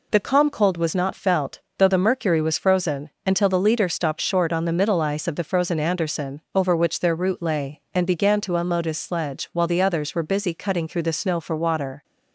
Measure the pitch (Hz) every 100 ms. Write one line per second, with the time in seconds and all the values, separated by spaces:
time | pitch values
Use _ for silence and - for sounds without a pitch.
0 | _ 208 - 269 302 - 202 175 165 180
1 | 185 - 196 170 139 - _ - 190 185
2 | 185 262 190 165 156 - 190 190 175 139
3 | 147 _ - 190 202 185 202 233 180 -
4 | 160 156 - 185 165 165 170 170 208 180
5 | 156 151 - 147 165 180 175 160 156 180
6 | 156 - 139 143 _ 196 185 170 170 -
7 | 175 165 185 - 165 151 139 151 _ 185
8 | 175 175 196 208 202 175 175 175 165 156
9 | - 170 151 139 - 170 170 170 190 170
10 | 147 175 156 196 - 165 202 180 160 170
11 | 165 160 190 170 - 156 165 160 135 143
12 | _ _ _